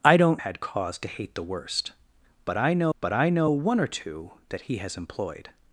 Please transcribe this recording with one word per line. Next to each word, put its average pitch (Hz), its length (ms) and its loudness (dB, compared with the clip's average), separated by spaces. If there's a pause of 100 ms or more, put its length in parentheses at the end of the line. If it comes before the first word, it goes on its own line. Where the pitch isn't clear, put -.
I 156 140 10
don't 170 240 4
had - 240 -8
cause 90 380 -4
to - 100 -8
hate - 260 -10
the 92 80 -4
worst, - 500 -6 (520)
but 90 140 0
I 151 160 2
know 165 260 2
but 101 140 -2
I 143 160 4
know 160 200 4
one 170 300 2
or 156 80 0
two 80 440 -10 (180)
that - 120 -8
he - 160 -6
has 92 200 -8
employed." 90 520 -8 (220)